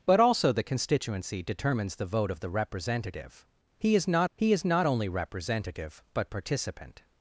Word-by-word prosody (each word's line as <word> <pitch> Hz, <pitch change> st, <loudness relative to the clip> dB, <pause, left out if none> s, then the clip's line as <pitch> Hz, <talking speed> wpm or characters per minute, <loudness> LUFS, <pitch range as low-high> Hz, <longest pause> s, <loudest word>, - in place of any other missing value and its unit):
But 185 Hz, +2 st, +7 dB
also 230 Hz, -, +6 dB
the 115 Hz, -3 st, 0 dB
constituency 115 Hz, -7 st, -2 dB
determines 105 Hz, -4 st, -2 dB
the 105 Hz, -, -5 dB
vote 105 Hz, +1 st, -1 dB
of 95 Hz, -, -8 dB
the 95 Hz, -, -7 dB
representative. 110 Hz, +1 st, -5 dB, 0.3 s
He 220 Hz, 0 st, +3 dB
is 195 Hz, -4 st, +3 dB
not 175 Hz, 0 st, +3 dB
he 220 Hz, -1 st, +3 dB
is 195 Hz, -2 st, +2 dB
not 170 Hz, -1 st, +3 dB
only 120 Hz, -9 st, +1 dB
representative, 90 Hz, -2 st, -5 dB
but -, -, -2 dB
participant. -, -, -6 dB
115 Hz, 165 wpm, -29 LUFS, -, 0.3 s, But